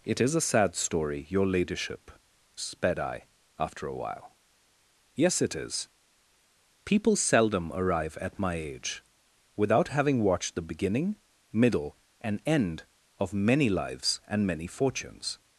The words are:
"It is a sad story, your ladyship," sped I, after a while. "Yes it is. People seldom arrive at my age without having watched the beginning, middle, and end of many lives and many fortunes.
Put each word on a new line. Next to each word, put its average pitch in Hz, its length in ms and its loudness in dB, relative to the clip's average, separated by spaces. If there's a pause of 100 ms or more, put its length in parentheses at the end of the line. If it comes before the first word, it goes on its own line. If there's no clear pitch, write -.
"It 110 180 0
is 131 120 4
a 165 80 2
sad 101 340 4
story, 73 540 -2
your 98 160 4
ladyship," 90 640 -2 (440)
sped - 420 -2
I, 64 300 -6 (300)
after 80 280 -4
a 67 100 -8
while. 57 400 -10 (800)
"Yes 175 260 2
it 107 140 -2
is. 62 320 -8 (960)
People 208 320 2
seldom 104 580 2
arrive 85 440 0
at 92 220 -8
my 90 140 0
age 76 500 -8 (520)
without 107 340 4
having 139 320 2
watched 92 340 2
the 85 60 -4
beginning, 98 540 -2 (360)
middle, 104 460 2 (240)
and 104 240 -4
end 107 380 0 (340)
of 101 160 -4
many 117 340 4
lives 67 600 -2
and 104 180 0
many 82 220 -2
fortunes. - 720 -4 (180)